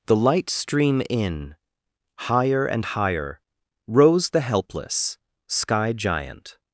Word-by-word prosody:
The 110 - +4
light 135 +11 +2
stream 145 -2 +1
in. 85 -11 -4 0.6
Higher 130 +3 +1
and 115 -4 -3
higher 90 -11 -3 0.5
rose 155 +9 +5
the 165 - +1
helpless 105 -8 -3 0.3
Sky 110 +1 0
giant. 110 -2 -6
115 Hz, 105 wpm, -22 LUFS, 105-135 Hz, 0.6 s, rose